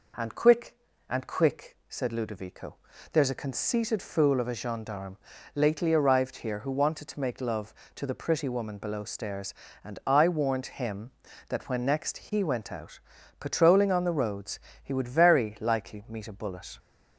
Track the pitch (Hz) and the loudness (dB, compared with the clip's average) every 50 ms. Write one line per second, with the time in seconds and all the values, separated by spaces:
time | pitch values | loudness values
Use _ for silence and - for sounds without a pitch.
0 | _ _ - - 117 113 - - - 233 240 240 - - _ _ _ _ _ _ | _ _ -8 -8 -8 -6 -8 6 8 8 8 8 4 -18 _ _ _ _ _ _
1 | _ _ - 131 127 - - - 170 147 - - - - _ _ _ _ - - | _ _ -6 -4 -4 -6 2 4 4 4 2 0 -20 -20 _ _ _ _ -6 -4
2 | 131 117 117 117 113 98 107 90 95 90 _ - - 76 - _ _ _ - - | -4 -2 0 -2 -2 -4 -4 -8 -8 -10 _ -10 -12 -12 -12 _ _ _ -20 -20
3 | - - - 156 143 131 135 - - 139 127 - - - - 233 226 - 233 185 | -20 0 2 2 4 4 0 -4 -6 -6 -6 -4 -4 -2 0 0 0 0 -2 -4
4 | - - - 165 151 143 135 127 120 120 120 113 - 123 117 113 110 110 104 98 | -4 -4 2 4 4 4 4 2 0 -2 -4 -4 -4 -6 -6 -6 -6 -8 -8 -8
5 | 98 95 95 _ _ - - - - - _ 147 147 151 156 - 175 165 160 156 | -8 -10 -12 _ _ -20 -20 -20 -20 -10 _ 2 2 2 2 2 0 2 2 4
6 | 143 139 131 131 131 127 - - - 113 104 104 110 135 135 135 143 151 160 - | 4 4 4 4 2 -2 -6 -8 -6 -4 -4 -4 -4 -4 0 0 0 0 0 -4
7 | 147 - - 151 139 127 120 - 131 120 113 107 101 - _ - - - _ - | -12 -12 -6 -4 -4 -4 -4 -4 -4 -2 -2 -2 -4 -8 _ -20 -20 -20 _ -8
8 | 143 127 127 - - - 165 151 - 131 123 123 110 110 104 101 113 107 107 104 | -6 -6 -6 -4 0 -2 0 0 0 -4 -4 -4 -4 -6 -8 -6 -6 -6 -4 -4
9 | 104 - - - 113 104 98 98 98 - - - - - - - - 104 101 - | -6 -8 -8 -8 -6 -6 -6 -6 -8 -10 -14 -16 -20 -20 -20 -16 -14 -12 -12 -8
10 | _ 135 135 143 160 180 170 156 143 135 131 131 127 - - - 131 110 98 98 | _ 2 4 4 4 4 2 0 -2 0 -2 -4 -6 -10 -8 -6 -4 -4 -4 -6
11 | 110 131 _ _ _ - - - - _ 123 113 - - 127 123 123 131 143 156 | -10 -12 _ _ _ -20 -20 -20 -8 _ -6 -6 -4 -4 -4 -2 0 0 -2 -2
12 | - - - - - - 208 214 196 160 131 113 107 - 92 82 78 - - - | -2 -10 -10 -10 -8 -4 -2 -2 0 0 -2 -4 -4 -8 -10 -10 -12 -14 -18 -20
13 | _ _ - - - - _ _ - - - - 165 165 185 202 202 196 185 180 | _ _ -20 -20 -20 -20 _ _ -8 -8 2 6 6 8 8 6 4 2 2 0
14 | 180 175 170 151 123 107 101 101 101 - - - - - - - - - 139 131 | 0 0 0 0 0 0 -2 -6 -8 -12 -14 -14 -16 -20 -20 -20 -8 -4 -2 -2
15 | 123 123 127 156 170 175 165 139 113 107 104 - 104 117 113 113 - - - 104 | -2 0 4 6 8 8 8 6 4 0 -6 -4 0 0 0 0 -2 -8 -14 -14
16 | 110 - 113 110 104 113 98 - 113 101 90 90 - - - - _ _ _ _ | -12 -10 -10 -10 -10 -10 -10 -6 -6 -6 -6 -8 -12 -14 -18 -18 _ _ _ _
17 | _ _ _ | _ _ _